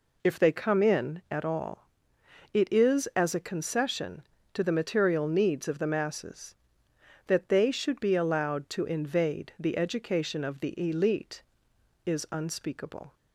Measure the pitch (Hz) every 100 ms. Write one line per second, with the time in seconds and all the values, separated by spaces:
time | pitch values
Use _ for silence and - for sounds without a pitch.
0 | _ _ 185 - 170 - 220 196 214 170
1 | 131 165 _ 151 160 160 - - _ _
2 | _ _ _ - - 214 190 220 240 277
3 | - - 175 170 - 170 - 233 262 -
4 | 90 90 _ _ _ - 180 160 160 220
5 | 196 160 151 165 208 143 - 147 156 156
6 | 151 - 85 - - _ _ _ _ _
7 | _ - - 180 _ 190 233 262 - 269
8 | 202 180 170 156 151 143 143 - 170 160
9 | 151 170 160 - - - 165 - 170 240
10 | - 175 151 156 139 139 151 - 170 160
11 | 202 196 - - _ _ _ _ _ _
12 | - 156 - 160 160 - 160 - 156 -
13 | 139 _ _